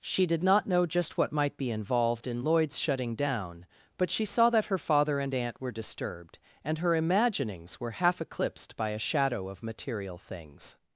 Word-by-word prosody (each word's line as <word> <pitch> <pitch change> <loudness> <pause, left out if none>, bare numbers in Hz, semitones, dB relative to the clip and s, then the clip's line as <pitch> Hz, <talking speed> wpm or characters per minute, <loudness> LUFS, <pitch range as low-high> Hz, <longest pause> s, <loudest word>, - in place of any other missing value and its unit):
She 190 - +2
did 165 -1 0
not 195 +3 +5
know 180 -2 +3
just 175 0 -1
what - - +1
might 145 -1 0
be 130 -3 -2
involved 115 +2 0
in 120 -1 -3
Lloyd's 160 -1 +2
shutting 130 -6 0
down, 100 -11 -3 0.3
but 180 -1 +1
she 200 +5 +1
saw 230 +3 +5
that 225 -2 +3
her 190 -2 -1
father 145 -2 +2
and 140 0 -2
aunt 120 -2 -2
were 130 -1 -3
disturbed, 95 -6 -7 0.2
and 155 +2 -2
her 170 0 +3
imaginings 160 - 0
were 120 -1 -4
half 175 +7 +2
eclipsed 165 - -5
by 110 -1 -1
a 105 0 -4
shadow 135 - +1
of 95 0 -10
material 110 -5 -6
things. 80 -5 -12
135 Hz, 190 wpm, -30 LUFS, 110-170 Hz, 0.3 s, not